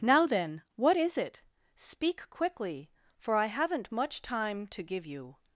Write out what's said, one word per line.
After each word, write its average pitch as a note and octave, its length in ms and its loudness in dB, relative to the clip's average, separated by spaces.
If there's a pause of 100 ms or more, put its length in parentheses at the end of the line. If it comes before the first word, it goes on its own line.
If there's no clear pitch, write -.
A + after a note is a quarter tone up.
"Now C#4 220 8
then, F3 380 0 (120)
what D4+ 220 4
is E4+ 180 2
it? - 280 -4 (320)
Speak - 560 -4
quickly, F3 580 -4 (300)
for A3 160 0
I G#3+ 100 4
haven't C4 460 -2
much B3+ 320 -2
time G#3+ 440 -4
to - 140 -10
give F3 240 -6
you." C3+ 320 -10 (180)